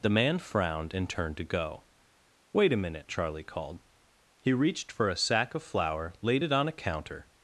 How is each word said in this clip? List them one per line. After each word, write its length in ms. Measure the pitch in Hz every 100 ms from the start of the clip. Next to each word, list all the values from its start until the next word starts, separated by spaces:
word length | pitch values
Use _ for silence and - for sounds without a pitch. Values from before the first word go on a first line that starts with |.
The 80 | 110
man 300 | 107 131 175
frowned 560 | - 107 87 80 80
and 160 | 95 92
turned 280 | - 80 78
to 60 |
go. 380 | 82 90 80 73 _ _ _ _ _ _ _
"Wait 200 | 208 196
a 40 | 113
minute," 320 | 90 78 -
Charlie 340 | - 82 78
called. 380 | 78 - 73 87 _ _ _ _ _ _
He 120 | 131
reached 400 | 127 151 160 -
for 180 | - 104
a 80 | 87
sack 380 | - 110 127
of 80 | 156
flour, 500 | - 101 82 78 82 -
laid 220 | 110 131
it 100 | 160
on 160 | 139 151
a 60 |
counter. 540 | - - 78 - 76 - _